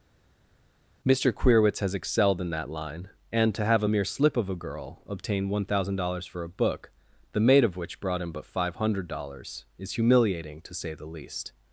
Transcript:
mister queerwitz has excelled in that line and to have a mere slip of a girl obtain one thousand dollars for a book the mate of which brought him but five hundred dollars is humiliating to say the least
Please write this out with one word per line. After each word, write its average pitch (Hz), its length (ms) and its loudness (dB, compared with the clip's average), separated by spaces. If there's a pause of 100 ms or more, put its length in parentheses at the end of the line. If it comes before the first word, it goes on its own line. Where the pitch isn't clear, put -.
(1040)
mister 127 280 4
queerwitz 110 480 6
has 98 140 -2
excelled 98 460 2
in 87 100 -2
that 80 180 -4
line 78 400 -8 (240)
and 113 220 2
to 107 100 -2
have 110 180 2
a 107 60 2
mere 107 180 2
slip 147 320 0
of 98 140 -2
a 92 40 -2
girl 76 540 -10
obtain 98 400 -4
one 101 160 -2
thousand 98 320 0
dollars 90 300 -4
for 87 160 -8
a 85 60 -6
book 90 420 -2 (420)
the 107 80 0
mate 131 240 6
of 90 100 0
which 87 280 -8
brought 90 200 -2
him 85 120 -6
but 76 120 -10
five 90 300 -2
hundred 101 320 -2
dollars 71 580 -10 (120)
is 95 160 -10
humiliating 101 680 2
to - 140 -16
say 80 200 -6
the 78 100 -12
least 78 480 -10 (200)